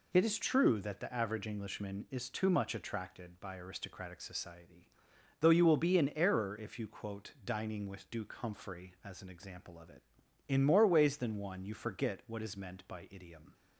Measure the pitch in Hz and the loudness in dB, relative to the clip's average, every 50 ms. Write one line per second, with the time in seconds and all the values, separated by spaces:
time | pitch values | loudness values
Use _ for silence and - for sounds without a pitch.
0 | _ _ - 180 196 226 202 - - - - 262 269 165 113 104 92 104 95 - | _ _ 4 4 4 4 -2 -2 -4 2 4 6 6 6 4 4 0 -4 -4 -4
1 | 123 - 123 123 117 101 110 110 98 107 107 101 101 98 - - 101 95 98 98 | -6 -4 0 0 0 2 0 -2 -2 -4 -4 -4 -4 -6 -4 -6 -4 -4 -4 -6
2 | - _ 127 127 - - - - - 190 180 139 110 - - 104 - - - 95 | -6 _ -6 -6 -6 -6 -4 0 2 4 4 4 2 0 -4 -8 -6 -4 -4 -4
3 | 92 - - - 90 87 87 _ - 98 95 92 90 92 95 - - - - - | -6 -6 -10 -14 -14 -14 -14 _ -10 -10 -8 -8 -10 -10 -10 -10 -10 -10 -8 -10
4 | 92 87 87 - - - 95 - - 95 87 87 87 87 87 87 - _ _ _ | -10 -10 -10 -12 -12 -10 -8 -8 -8 -8 -12 -16 -18 -20 -20 -20 -20 _ _ _
5 | _ _ _ - _ _ _ _ - 165 165 170 175 165 156 131 147 175 185 180 | _ _ _ -20 _ _ _ _ 6 6 8 8 8 6 6 6 4 4 4 4
6 | 147 - - 151 170 202 190 120 104 98 104 101 107 101 - - 110 101 - - | 4 2 2 2 2 2 4 2 0 0 -4 -6 -10 -10 -8 -8 -8 -8 -8 -8
7 | - 104 101 101 - - - 135 107 107 113 107 110 110 110 104 101 98 98 95 | -8 -6 -6 -8 -10 -16 -20 -10 -6 -4 -4 -2 -2 -4 -4 -4 -4 -6 -8 -10
8 | - _ - 117 104 - - - - 113 101 - - 104 90 87 90 92 - _ | -10 _ -6 -6 -6 -6 -8 -6 -6 -6 -6 -6 -10 -10 -10 -10 -12 -16 -18 _
9 | - 101 92 - 104 92 92 85 - 98 90 87 - - 85 82 82 87 73 - | -14 -14 -12 -12 -12 -14 -14 -12 -12 -12 -12 -12 -14 -14 -16 -16 -16 -18 -20 -20
10 | _ _ _ _ _ _ _ _ _ - 135 135 135 143 156 202 226 196 175 160 | _ _ _ _ _ _ _ _ _ 0 2 4 6 6 6 6 6 6 8 6
11 | 151 139 110 - 123 113 107 104 101 98 92 95 92 101 107 - - 117 95 - | 6 6 4 0 -4 -2 -2 -2 -4 -4 -6 -6 -6 -6 -8 -4 -4 -6 -2 -2
12 | 139 117 98 - _ - 113 110 110 107 - 98 98 92 92 95 - - 92 87 | -2 -2 -2 -6 _ -8 -6 -6 -6 -6 -6 -8 -8 -8 -10 -12 -12 -12 -12 -12
13 | 92 - 98 95 90 85 82 78 78 - - _ _ _ _ | -12 -14 -14 -16 -14 -14 -16 -18 -18 -20 -20 _ _ _ _